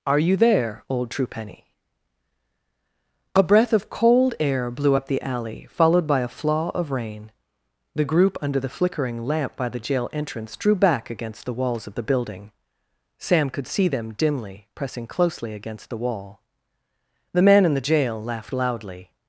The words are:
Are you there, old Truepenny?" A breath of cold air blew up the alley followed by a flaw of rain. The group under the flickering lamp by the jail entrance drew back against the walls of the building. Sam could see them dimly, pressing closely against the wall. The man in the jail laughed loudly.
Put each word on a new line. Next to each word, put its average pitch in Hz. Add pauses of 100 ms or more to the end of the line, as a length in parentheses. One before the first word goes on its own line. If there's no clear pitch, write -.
Are 143
you 170
there, 175
old 123
Truepenny?" 113 (1700)
A 190
breath 208
of 208
cold 247
air 135
blew 139
up 135
the 131
alley 123
followed 165
by 139
a 123
flaw 156
of 156
rain. 107 (600)
The 147
group 180
under 139
the 127
flickering 123
lamp 147
by 123
the 117
jail 127
entrance 135
drew 208
back 180
against 110
the 123
walls 120
of 101
the 117
building. 110 (640)
Sam 151
could 131
see 185
them 113
dimly, 117
pressing 127
closely 139
against 110
the 117
wall. 104 (880)
The 180
man 196
in 160
the 139
jail 123
laughed 117
loudly. 107 (140)